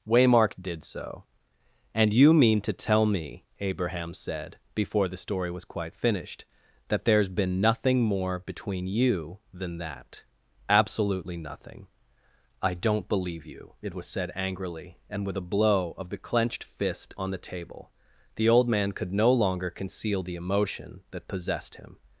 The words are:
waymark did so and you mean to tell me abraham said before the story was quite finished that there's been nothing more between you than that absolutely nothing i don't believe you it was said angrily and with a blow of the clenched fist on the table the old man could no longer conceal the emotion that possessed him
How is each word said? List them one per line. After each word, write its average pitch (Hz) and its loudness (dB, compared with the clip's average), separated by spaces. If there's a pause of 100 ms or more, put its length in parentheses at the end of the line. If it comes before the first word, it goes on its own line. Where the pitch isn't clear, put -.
waymark 120 6
did 87 -8
so - -10 (680)
and 110 4
you 139 10
mean 113 6
to 104 -2
tell 110 4
me 82 -2 (160)
abraham 85 -4
said 78 -8 (160)
before 101 0
the 90 -8
story 92 -4
was 87 -8
quite 85 -8
finished 101 -4 (440)
that - -2
there's 107 4
been 92 0
nothing 123 2
more 92 0
between 92 -6
you 95 0 (140)
than 87 -6
that 78 -12 (440)
absolutely 101 0
nothing - -12 (760)
i 92 0
don't 107 0
believe 90 -2
you 69 -16
it 98 -8
was 87 -8
said 90 -4
angrily 90 -6 (100)
and 101 -4
with 95 -4
a 90 -8
blow 101 2
of 90 -8
the 98 -6
clenched - -2
fist - -6
on 95 -4
the 95 -4
table - -12 (460)
the 110 2
old 120 6
man 101 0
could 92 -6
no 107 4
longer 92 0
conceal 98 -4
the 87 -6
emotion 90 -4 (100)
that 90 -12
possessed 90 -6
him 78 -18 (240)